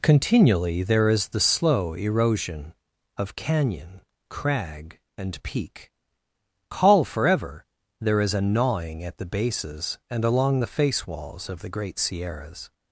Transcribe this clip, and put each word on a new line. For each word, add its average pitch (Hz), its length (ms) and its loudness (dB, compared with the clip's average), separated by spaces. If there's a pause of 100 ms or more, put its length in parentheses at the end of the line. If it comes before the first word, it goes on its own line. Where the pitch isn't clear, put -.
Continually 110 800 6
there 110 280 4
is 110 180 2
the - 120 -4
slow 104 540 0
erosion 98 800 -2 (440)
of 101 180 -6
canyon, 95 640 -2 (300)
crag, 85 680 -6 (200)
and 95 260 -6
peak; - 480 -8 (800)
call 190 340 6
forever 113 640 -2 (340)
there 107 220 2
is 101 120 0
a 101 60 0
gnawing 98 640 -2
at 87 140 -8
the 92 80 -8
bases 87 720 -6 (120)
and 113 140 -2
along 131 380 2
the 120 80 -2
face - 400 0
walls 76 420 -10
of 92 120 -8
the 98 80 -10
great 101 280 -6
sierras. 85 720 -6 (220)